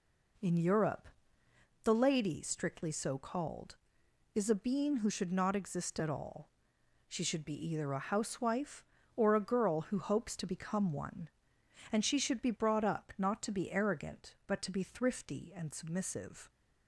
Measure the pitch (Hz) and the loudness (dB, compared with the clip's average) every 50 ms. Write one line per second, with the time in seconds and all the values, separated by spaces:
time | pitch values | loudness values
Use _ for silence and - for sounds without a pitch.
0 | _ _ _ _ _ _ _ _ 214 180 170 170 165 175 196 220 202 156 - - | _ _ _ _ _ _ _ _ 2 4 4 4 4 4 4 4 4 2 0 -4
1 | _ - - _ _ _ _ _ _ _ _ _ - _ _ _ - 233 220 226 | _ -20 -20 _ _ _ _ _ _ _ _ _ -20 _ _ _ 2 4 4 6
2 | 247 277 277 254 214 185 143 - - - - - - 165 - - - 160 151 - | 6 6 6 4 2 2 -2 -2 -4 -6 -4 -2 -2 -4 -2 -4 -6 -4 -4 -2
3 | - 160 135 135 - - - 135 131 131 123 - - - - _ _ _ _ _ | -2 -2 -4 -4 -6 -6 -4 -4 -4 -4 -6 -8 -12 -14 -18 _ _ _ _ _
4 | _ _ _ _ _ _ _ 220 196 214 220 190 - 247 262 285 285 294 294 240 | _ _ _ _ _ _ _ -2 2 2 2 2 2 -2 0 0 2 2 0 2
5 | 208 208 - - 196 175 185 190 185 190 196 202 180 - - 180 - - - - | 0 0 0 0 -2 0 0 2 2 2 0 -2 -4 -4 -6 -6 -6 -4 -4 -2
6 | 160 151 139 139 143 - - - - _ _ _ _ _ _ _ _ _ _ _ | -2 -2 -2 -4 -6 -10 -12 -14 -18 _ _ _ _ _ _ _ _ _ _ _
7 | _ _ - - 175 - - 160 151 160 147 - 156 165 160 151 151 139 139 135 | _ _ -6 -4 -2 -2 -2 -4 -4 -6 -6 -6 -4 -4 -2 -2 0 0 -2 -2
8 | 139 - 202 208 226 - - - 240 226 226 254 294 - - - - _ _ _ | -2 0 0 0 0 -2 -4 -2 0 0 0 0 -2 -6 -10 -18 -20 _ _ _
9 | _ _ _ - 220 214 214 214 202 - 240 247 226 190 156 156 156 - 208 185 | _ _ _ 4 6 6 6 6 4 2 2 4 4 4 2 2 0 0 -2 -2
10 | - - 208 240 - - - - - 175 180 - - - - 208 208 180 143 143 | 2 2 2 2 2 -2 -8 -8 -6 -6 -6 -6 -4 -4 0 0 2 0 0 -2
11 | 147 - - - 165 - _ _ _ _ _ _ _ _ _ - - - - 214 | -6 -8 -8 -12 -12 -12 _ _ _ _ _ _ _ _ _ -20 -6 0 0 2
12 | 208 - 285 277 - - 277 220 - 254 208 _ 220 220 214 214 220 202 160 135 | 2 2 2 0 2 0 0 0 0 -2 0 _ 2 2 4 4 4 2 2 0
13 | - - - - 190 190 220 - - - 202 190 165 - - 190 214 208 180 139 | -4 -12 -6 -2 0 0 0 -2 -4 -4 -2 -2 -4 0 0 2 2 2 0 -2
14 | - - - - - - - _ _ - 196 190 - - 180 196 185 - - - | -4 -10 -10 -12 -16 -20 -20 _ _ -4 -4 -2 -2 -4 -2 -4 -4 -4 -4 0
15 | 247 254 240 - - - 147 131 - 170 196 180 160 147 - - - 156 165 185 | 0 0 0 0 -8 -8 -8 -8 -8 -10 -10 -8 -8 -8 -8 -8 -8 -4 -4 -4
16 | 185 - - 107 92 - - - - - _ _ _ _ _ _ _ | -4 -4 -6 -8 -8 -10 -14 -16 -20 -20 _ _ _ _ _ _ _